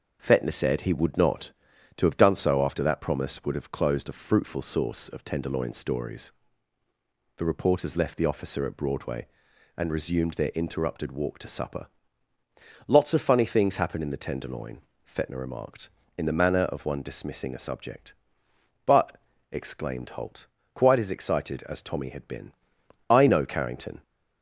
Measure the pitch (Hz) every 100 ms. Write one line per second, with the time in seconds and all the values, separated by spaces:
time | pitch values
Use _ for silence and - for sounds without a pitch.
0 | _ _ - 117 71 - 69 71 95 78
1 | 80 78 82 - - _ _ _ _ -
2 | 85 - 98 95 - 69 69 - 73 -
3 | - 69 69 - 76 71 - - 78 71
4 | 69 - - 107 - 69 - 80 60 -
5 | - - - 71 67 67 62 - - 62
6 | 58 55 - _ _ _ _ _ _ _
7 | _ _ _ - 82 80 92 92 78 85
8 | 80 - 78 71 - - 65 - 71 69
9 | - 58 - _ _ _ _ - 85 78
10 | 80 85 82 82 73 82 82 - 80 -
11 | - 67 71 - - - 65 - - _
12 | _ _ _ _ _ _ - - - 139
13 | - 151 - 123 113 113 98 - 87 82
14 | 73 69 - 67 62 62 55 55 _ _
15 | _ - - 65 65 60 52 - - _
16 | _ - 78 80 90 92 90 - 76 71
17 | 69 - 76 - 67 64 - 65 62 -
18 | - _ _ _ _ _ _ _ - 139
19 | - - _ _ _ - - - 73 64
20 | 62 - 57 - - _ _ - 131 127
21 | 98 - - 78 - 67 - 73 - 78
22 | 65 65 - 60 50 _ _ _ _ _
23 | _ 123 139 87 67 82 64 62 - -
24 | _ _ _ _